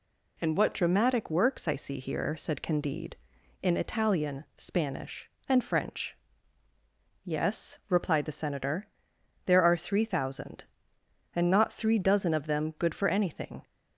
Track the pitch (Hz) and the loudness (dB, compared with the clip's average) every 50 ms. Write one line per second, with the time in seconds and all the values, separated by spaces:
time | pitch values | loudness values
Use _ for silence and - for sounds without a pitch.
0 | _ _ _ _ _ _ _ _ 170 160 156 170 208 - - - 180 170 180 196 | _ _ _ _ _ _ _ _ 0 0 2 2 2 2 2 0 2 4 4 4
1 | 226 254 262 233 - - 156 170 208 269 - - - - 151 - - - 139 - | 4 2 2 0 -2 0 0 2 2 2 0 -2 -4 -4 -4 -4 -4 -8 -8 -6
2 | - - - - - 143 160 156 - - 151 - - - 156 147 143 147 127 104 | -4 -4 -4 -2 -2 -4 -4 -4 -4 -4 -4 -4 -2 -2 -2 -2 -2 -2 -4 -6
3 | 104 - - - - _ _ _ _ _ _ _ - 185 175 170 170 - - 220 | -8 -10 -12 -16 -20 _ _ _ _ _ _ _ 0 0 0 0 -2 -4 -2 -2
4 | 220 220 196 156 151 147 139 135 151 _ _ - - - - 175 156 139 135 143 | 0 2 2 0 0 -2 -4 -8 -10 _ _ -14 -14 -4 -2 -2 -2 0 -4 -8
5 | 147 - - - - _ _ _ _ - 269 254 - - 180 156 - - _ - | -8 -10 -12 -16 -16 _ _ _ _ 2 2 2 2 2 -2 -2 -2 -2 _ -10
6 | - - - _ _ _ _ _ _ _ _ _ _ _ _ _ _ _ _ _ | -10 -10 -12 _ _ _ _ _ _ _ _ _ _ _ _ _ _ _ _ _
7 | _ _ _ _ _ 180 165 - 156 185 226 - - - - - _ _ 180 175 | _ _ _ _ _ -6 -2 0 0 -2 -2 -4 -10 -12 -14 -18 _ _ 0 0
8 | - - 170 151 147 - 147 - - 147 143 135 - 139 151 185 - _ _ _ | 2 2 0 0 0 -2 -6 -4 -4 -4 -4 -2 -2 -2 -4 -4 -6 _ _ _
9 | _ _ _ _ _ _ _ _ _ - 180 185 170 170 175 165 - - 196 208 | _ _ _ _ _ _ _ _ _ 4 4 6 6 6 4 2 0 -2 0 0
10 | 220 - - 151 135 131 139 - - - - - - _ _ _ _ _ _ _ | 0 0 0 -2 -2 -2 -4 -8 -10 -10 -12 -16 -18 _ _ _ _ _ _ _
11 | _ _ _ _ _ _ _ 175 175 175 185 202 220 - - - - 220 226 214 | _ _ _ _ _ _ _ 0 2 4 4 4 4 2 0 -2 0 2 2 4
12 | 175 190 202 202 190 175 160 156 143 156 151 151 156 156 156 _ - 170 160 - | 4 2 2 2 2 0 0 0 0 0 0 0 0 -2 -2 _ 0 0 0 0
13 | 202 180 185 208 208 170 - - - - - 131 - _ _ _ _ _ _ | 0 0 2 2 0 -2 -2 -6 -10 -8 -10 -14 -14 _ _ _ _ _ _